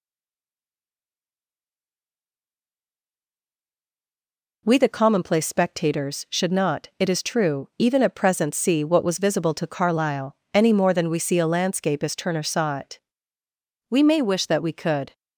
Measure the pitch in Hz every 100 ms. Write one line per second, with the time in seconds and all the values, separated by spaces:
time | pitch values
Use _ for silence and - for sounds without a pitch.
0 | _ _ _ _ _ _ _ _ _ _
1 | _ _ _ _ _ _ _ _ _ _
2 | _ _ _ _ _ _ _ _ _ _
3 | _ _ _ _ _ _ _ _ _ _
4 | _ _ _ _ _ _ 214 269 240 -
5 | 220 202 - 165 - - 175 - 156 147
6 | 139 143 - - 175 185 185 143 - _
7 | 185 180 - 240 180 139 135 - 233 269
8 | 214 - 190 185 156 - - 160 151 170
9 | 175 165 196 202 165 151 165 - 175 165
10 | 156 139 135 _ _ 202 226 208 190 180
11 | 165 165 - 175 165 170 190 - 165 147
12 | 156 - 190 165 151 180 156 139 - -
13 | _ _ _ _ _ _ _ _ _ 254
14 | 302 311 220 185 - 156 160 - 175 147
15 | 135 _ _